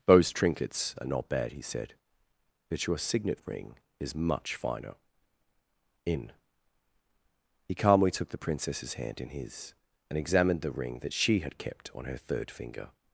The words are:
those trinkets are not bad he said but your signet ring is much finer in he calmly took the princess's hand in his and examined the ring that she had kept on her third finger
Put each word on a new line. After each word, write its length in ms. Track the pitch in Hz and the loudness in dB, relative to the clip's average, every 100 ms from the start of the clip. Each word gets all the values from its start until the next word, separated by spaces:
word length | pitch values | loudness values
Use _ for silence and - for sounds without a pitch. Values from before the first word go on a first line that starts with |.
those 260 | - 92 85 | 10 10 8
trinkets 640 | - 87 76 - - - - | 2 0 2 -4 -4 -8 -6
are 80 | 65 | -4
not 220 | 67 - | -4 -2
bad 220 | 67 58 | -2 -2
he 100 | 71 | -8
said 320 | - 60 55 - _ _ _ _ _ _ _ | -8 -8 -8 -14 _ _ _ _ _ _ _
but 180 | 82 - | -4 -2
your 100 | 82 | -2
signet 420 | - 120 104 - | 0 0 0 -4
ring 300 | - 50 50 - _ _ | -6 -10 -10 -18 _ _
is 160 | 69 | -6
much 400 | 76 82 73 - | -2 0 0 -4
finer 400 | - 60 57 50 - _ _ _ _ _ _ _ _ _ _ | -6 -4 -4 -8 -14 _ _ _ _ _ _ _ _ _ _
in 260 | - 78 55 - _ _ _ _ _ _ _ _ _ _ _ _ - | -4 -4 -4 -18 _ _ _ _ _ _ _ _ _ _ _ _ -8
he 40 | |
calmly 360 | 92 104 98 95 | 2 6 6 6
took 180 | - 85 | 2 -6
the 80 | - | -6
princess's 580 | - 73 - 69 60 | -4 -4 -4 -6 -8
hand 260 | - 57 - | -8 -8 -8
in 80 | 64 | -8
his 440 | 71 58 - - _ _ _ _ | -8 -10 -12 -16 _ _ _ _
and 80 | 78 | -4
examined 420 | 76 92 90 82 | 2 4 4 2
the 120 | 73 | -2
ring 280 | 65 62 62 | -4 -6 -6
that 140 | 62 | -6
she 260 | - - 104 | -2 2 2
had 180 | 76 - | 0 -8
kept 320 | - - - | -10 -10 -14
on 120 | - 62 | -12 -10
her 100 | 64 | -10
third 340 | - 64 57 | -4 -4 -4
finger 400 | - 60 50 50 _ _ | -10 -12 -12 -14 _ _